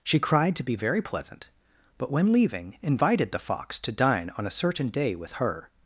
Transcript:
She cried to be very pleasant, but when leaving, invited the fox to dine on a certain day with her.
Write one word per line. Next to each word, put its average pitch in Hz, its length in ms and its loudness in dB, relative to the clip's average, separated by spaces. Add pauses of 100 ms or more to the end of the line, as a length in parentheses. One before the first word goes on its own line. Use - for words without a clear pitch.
She - 160 2
cried 160 380 4
to - 60 -6
be 123 120 -2
very 117 260 0
pleasant, - 480 -10 (480)
but 127 140 -6
when 175 200 4
leaving, 104 500 2
invited 151 500 2
the 87 80 -4
fox - 400 -6
to - 120 -4
dine 107 460 2
on 107 80 -4
a 95 60 -4
certain 160 380 -2
day 123 260 -2
with 85 180 -12
her. - 380 -4 (140)